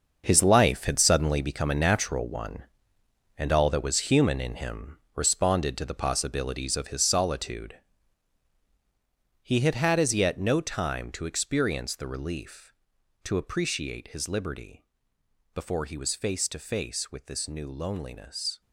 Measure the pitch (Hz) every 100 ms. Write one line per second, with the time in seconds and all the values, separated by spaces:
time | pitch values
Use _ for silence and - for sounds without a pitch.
0 | _ _ - 87 92 113 95 69 - 71
1 | - 82 78 73 69 - 73 71 82 104
2 | - 67 60 58 55 - - _ _ _
3 | _ _ _ - 76 76 76 71 65 -
4 | - 139 120 67 62 58 62 57 - -
5 | _ - 76 - 92 92 73 64 76 69
6 | 67 65 69 69 65 65 65 71 69 67
7 | - 92 92 71 - 60 55 - _ _
8 | _ _ _ _ _ _ _ _ _ _
9 | _ _ _ _ - 123 147 120 165 165
10 | 143 107 92 82 101 151 160 - 80 64
11 | 60 - 82 - - 143 127 69 60 -
12 | 67 65 73 82 - - - _ _ _
13 | _ _ - 95 - 175 175 - 71 60
14 | - 78 82 104 90 64 52 - _ _
15 | _ _ _ _ _ - - 87 73 76
16 | 67 - 107 95 - - - 110 64 -
17 | - 69 - 69 - 76 71 67 87 95
18 | 67 - - - - - _